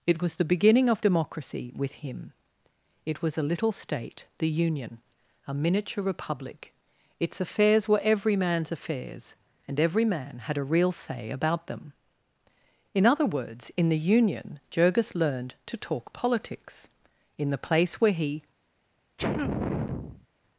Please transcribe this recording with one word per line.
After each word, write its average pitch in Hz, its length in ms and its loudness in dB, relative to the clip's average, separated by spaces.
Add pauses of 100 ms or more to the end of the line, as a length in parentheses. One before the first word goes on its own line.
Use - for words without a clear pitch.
It 165 140 2
was 175 140 -2
the 170 100 0
beginning 214 440 6
of 226 140 0
democracy 151 720 -2
with 139 180 -2
him. 123 400 -10 (720)
It 156 180 -6
was 160 140 -2
a 156 60 0
little 175 300 0
state, - 560 -8 (100)
the 160 100 0
union, 151 520 -2 (440)
a 135 80 -6
miniature 185 520 0
republic; - 680 -6 (460)
its - 220 -4
affairs 214 480 4
were 208 140 6
every 214 340 2
man's 175 340 0
affairs, 127 640 -6 (320)
and 139 140 -2
every 170 240 2
man 135 360 -4
had 147 160 -4
a 139 60 0
real 170 300 2
say 120 380 -8
about 156 360 -2
them. 131 260 -10 (1000)
In 196 100 4
other 285 220 6
words, 127 500 -4
in 165 120 4
the 160 100 2
union 165 640 2 (100)
Jurgis 180 460 2
learned 131 400 0 (100)
to - 100 -8
talk - 360 -6
politics. - 760 -4 (480)
In 143 140 -2
the 139 80 -2
place 170 420 0
where 214 120 4
he 156 320 -4 (2250)